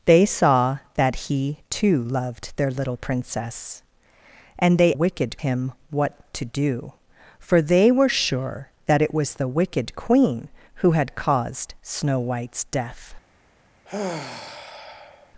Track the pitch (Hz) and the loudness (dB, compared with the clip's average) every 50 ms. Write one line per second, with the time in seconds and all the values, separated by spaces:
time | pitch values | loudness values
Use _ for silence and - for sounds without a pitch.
0 | _ - 165 170 196 - - - 175 151 135 127 123 131 139 139 _ _ _ - | _ 6 6 6 6 4 2 2 4 4 4 4 4 0 -2 -6 _ _ _ 0
1 | 135 131 120 - - - 143 135 135 139 151 _ _ _ - - 214 208 175 131 | 0 0 0 -4 -4 -4 -2 -2 -2 -4 -6 _ _ _ -4 0 2 2 2 2
2 | 117 117 131 127 127 127 120 - - - - - 143 135 127 135 135 131 123 - | 0 -2 -4 -4 -4 -4 -8 -10 -14 -12 -4 -2 -2 -2 -2 -4 -4 -4 -6 -6
3 | - - 131 123 - - - 113 110 117 - - - - - - _ _ _ _ | -4 -4 -4 -4 -4 -4 -6 -6 -6 -6 -10 -12 -14 -16 -18 -18 _ _ _ _
4 | _ _ _ _ _ - - - - - _ - 180 175 175 165 175 175 - 139 | _ _ _ _ _ -20 -20 -20 -20 -20 _ 0 2 4 6 6 6 4 4 2
5 | 165 185 - - 135 113 - - - 135 127 123 127 131 - _ _ _ 147 143 | 0 -2 0 -2 -4 -4 -4 -6 -4 -2 -2 -2 -4 -6 -8 _ _ _ -4 -2
6 | 147 - - _ _ _ - - - 117 - 139 143 147 123 120 - 135 _ _ | -2 -2 -4 _ _ _ -10 -10 -10 -6 -4 -2 -2 0 -2 -4 -8 -14 _ _
7 | _ _ _ _ - - - _ - - 185 170 156 147 175 180 202 240 254 262 | _ _ _ _ -20 -20 -20 _ -2 2 2 2 4 4 4 6 6 6 6 4
8 | 277 254 - - - - 147 127 131 123 107 107 135 _ _ _ _ - 151 147 | 2 2 2 -2 -2 -2 -2 -4 -4 -6 -8 -10 -12 _ _ _ _ 2 4 4
9 | 151 - - 156 143 - - - 139 127 127 156 185 - - 139 117 - - - | 4 2 2 -2 -2 -2 -4 -6 -6 -2 0 -2 -2 0 -2 -4 -4 -4 -10 -12
10 | - - 233 277 269 170 123 113 - - - - - _ - - - 175 160 160 | 0 2 4 4 4 4 0 -4 -10 -14 -20 -20 -20 _ -6 0 2 2 4 4
11 | 139 127 - - - 160 143 127 120 120 131 - - - - - _ - - - | 0 -2 -4 -4 0 0 0 0 0 -4 -8 -12 -14 -14 -16 -20 _ -12 -8 -4
12 | - 143 135 127 120 123 123 120 120 123 - - - - - 139 117 117 - - | -2 0 0 0 -2 -4 -4 -6 -8 -10 -10 -12 -10 -4 -4 -4 -4 -6 -10 -16
13 | - - - - _ _ _ _ _ _ _ _ _ _ _ _ _ - - 202 | -18 -18 -18 -20 _ _ _ _ _ _ _ _ _ _ _ _ _ -10 -8 -6
14 | 202 185 170 156 139 127 120 120 - - - - - - - - - - - - | -6 -6 -6 -8 -10 -12 -14 -16 -16 -16 -18 -18 -18 -18 -18 -18 -20 -20 -20 -20
15 | - - - _ - _ _ | -20 -20 -20 _ -20 _ _